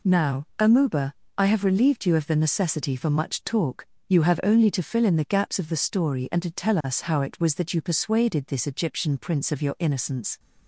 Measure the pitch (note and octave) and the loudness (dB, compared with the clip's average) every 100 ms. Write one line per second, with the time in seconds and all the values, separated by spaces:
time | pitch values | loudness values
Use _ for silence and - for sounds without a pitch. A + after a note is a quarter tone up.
0 | F#3+ F3+ D3 C3 D3 - G#3+ A#3+ C#4 D3+ | 4 2 2 -2 -6 0 4 4 4 0
1 | C#3 - - - G3 G#3 G3 F#3+ C4 C#4 | -2 -6 -12 0 2 2 2 2 2 2
2 | F#3 E3 D3 D3+ D#3 - F3 D3 C#3 C3 | 2 0 2 0 0 -2 -2 -2 -4 -2
3 | D#3 D3 - - - A3+ D3 - - - | 0 0 -2 -8 -2 -2 -2 -4 -20 -20
4 | _ F3+ D#3 E3 G#3+ A3+ A3 - - A#3 | _ 4 4 2 4 4 4 0 -4 0
5 | A3+ D#3+ D3 G3 G3+ - D#3 D#3+ - F#3+ | 2 2 2 0 -2 -6 -4 -4 -2 -2
6 | D#3+ C3 B2+ F3+ E3+ - G3+ G3 C3+ - | -2 -2 -2 -4 -4 -4 0 0 -2 -6
7 | - D3+ C3+ - E3 D3+ E3+ E3+ - D#3+ | -2 -2 -2 -2 -2 -2 -2 -2 -2 -4
8 | - A3 A#3 D#3 C3+ C3 D3+ - E3 - | 0 0 2 -2 -4 -4 -4 -4 -6 -4
9 | D#3 C#3 - D3+ - C#3 C#3+ - E3 C3+ | -2 -2 -2 -2 -2 -2 -2 0 -2 -2
10 | - C3 G#2+ - _ _ | -4 -6 -6 -12 _ _